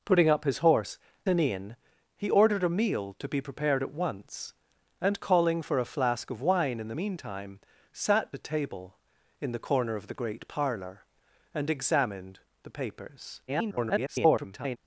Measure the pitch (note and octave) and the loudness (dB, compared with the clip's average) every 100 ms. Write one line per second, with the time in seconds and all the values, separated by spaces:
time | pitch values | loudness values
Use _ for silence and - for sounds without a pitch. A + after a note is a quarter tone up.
0 | - F3+ D#3 D3 D3 B2 E3 B2+ G2+ - | 6 6 6 6 2 4 6 6 2 -12
1 | _ _ - F3 C#3+ F#2+ G2 A#2 _ _ | _ _ 0 2 2 0 -6 -14 _ _
2 | _ _ G3+ G3 G#3+ G3+ F3+ F3 A3+ A#2+ | _ _ 2 6 6 4 2 2 0 0
3 | G2 F#2+ C#3 C#3 C3 C3 D3+ C#3 B2 D3 | -4 -8 -4 -4 -4 -4 0 0 -2 -2
4 | F3 G2 - - - _ _ _ _ _ | -4 -4 -12 -14 -14 _ _ _ _ _
5 | F#3 G3+ - F3+ E3+ E3 D#3 C#3 A#2+ - | -2 -2 2 4 4 0 0 0 0 0
6 | B2+ A#2+ - A2 C#3+ F#3 D3 A#2 A2 B2 | 0 0 -6 -2 0 2 2 -2 -6 -4
7 | G3+ F#3 B2 G2 G2+ G2 _ _ _ - | -4 -6 -8 -8 -8 -14 _ _ _ -8
8 | - G#3 - C3 - D#3 C#3+ F#2 F#2 _ | 2 2 0 -12 -4 -4 -2 -6 -12 _
9 | _ _ _ _ C3+ A#2 - C#3 A#2 A2 | _ _ _ _ -6 -4 0 0 2 -4
10 | F#2+ A#2+ A#2 E2+ - - C#3+ A2 F#2 G2 | -6 -6 -4 -6 -8 -4 -2 -2 -8 -12
11 | _ _ _ _ _ D#3 D3 C#3+ - D3+ | _ _ _ _ _ -6 -4 -4 0 2
12 | A#2+ G2 F#2 F#2+ _ _ - - B2 - | 2 -4 -10 -18 _ _ -16 -8 -8 -8
13 | G2+ C#3 - - - F#3+ A3+ B2 A2+ G#3+ | -14 -14 -18 -16 -4 -2 -2 -2 -2 -2
14 | - - D#3 B2 G2+ - C3 B2 | -2 2 4 4 0 -8 -6 -6